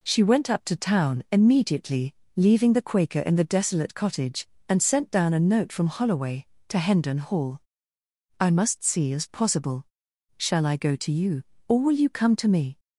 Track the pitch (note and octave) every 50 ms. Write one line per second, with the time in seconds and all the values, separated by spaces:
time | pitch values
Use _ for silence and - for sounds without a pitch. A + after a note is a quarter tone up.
0 | _ - - - G#3 F#3+ A#3+ C#4+ C#4 - A#3 - _ - F3 - - F#3 G#3 G3
1 | D#3+ C3+ B2+ B2 - _ - G3+ G#3+ A#3 C4 C#4 - - D3+ C#3 - - C3+ C3
2 | B2+ C#3 _ _ - _ _ F#3 F3+ G3+ A3+ A3 A#3+ A#3+ A3 A#3+ - - - G3
3 | E3 - - D3+ - - E3+ E3+ E3+ - - F#3+ G3+ - F#3+ E3 D3+ - - -
4 | G#3 G3 - - C3+ B2+ B2+ - - _ _ - _ - F#3+ F#3 - - - C#4+
5 | C#4+ _ - G3 E3+ E3 E3 D#3+ E3 F3+ G#3+ A3+ F#3 - - - F3 E3 - -
6 | B3 A#3+ F#3 C3+ C3+ B2+ B2+ C3+ - _ - - _ _ - F#3 D#3+ F#3+ G#3 F3
7 | C#3+ C#3+ C3+ D3 C#3+ - G#3 E3 C#3 C3 C3 C#3+ _ _ _ _ _ _ _ _
8 | _ _ _ _ _ _ _ _ F#3+ F3+ E3+ E3+ G#3 A#3 - _ - - - F3+
9 | D3 C3 C3+ D#3 - - - - A3+ G#3+ - D#3+ C3+ C#3+ C3 C3 - _ _ _
10 | _ _ _ _ _ _ _ _ - - F#3 E3 D3+ D3 D3 C#3+ - D3+ C#3+ -
11 | - - D3 D#3 F#3 G3 D#3+ C3 - _ - - _ - A#3 B3 C4 D4+ D4+ C#4+
12 | D4 C#4 _ - A3 A#3 A3+ - - G#3+ F#3+ E3+ C#3 C3 C3+ _ _ _ _